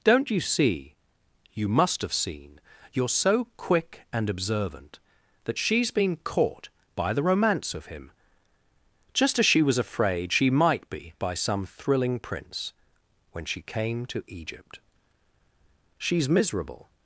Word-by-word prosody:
Don't 250 +4 +6
you 200 - +2
see 85 - +1 0.6
you 105 -1 -3
must 105 - +3
have - - -5
seen, 70 0 -3 0.3
you're 125 -1 0
so 220 - +3
quick 165 -2 -1
and 115 -3 -2
observant 95 -7 -4 0.5
that - - -3
she's 230 +1 +2
been 195 -4 +1
caught 160 - -2 0.3
by - - -1
the 140 - 0
romance 200 +6 +2
of - - -11
him, - - -14 1.0
just 270 0 +3
as 230 - +5
she 160 - +7
was 135 -4 +3
afraid 90 -6 -1
she 135 - +5
might 150 +2 +3
be 85 - -11
by 90 -2 -3
some 100 +1 -1
thrilling 125 +1 0
prince, - - -8 0.6
when - - -9
she - - -4
came 115 +2 -4
to - - -6
Egypt. 85 -8 -13 1.2
She's 170 -5 +1
miserable. 105 - 0
125 Hz, 140 wpm, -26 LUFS, -, 1.2 s, she